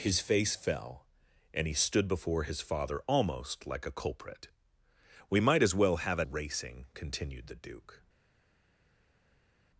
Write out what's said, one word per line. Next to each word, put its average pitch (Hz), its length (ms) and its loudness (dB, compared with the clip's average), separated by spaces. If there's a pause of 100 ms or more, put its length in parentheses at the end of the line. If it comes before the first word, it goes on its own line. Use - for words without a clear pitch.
His 98 180 2
face 104 360 2
fell, 64 500 -4 (480)
and 80 140 -2
he 73 80 -2
stood - 320 2
before 82 340 0
his - 180 -4
father 71 440 -4
almost 85 640 0
like 65 180 -6
a 71 60 -4
culprit. - 560 -8 (840)
"We 98 100 4
might 139 220 6
as 92 140 4
well 95 220 6
have 90 200 0
it 80 100 0
racing," 69 720 -6
continued 69 540 -8
the - 80 -12
Duke. - 480 -18 (1800)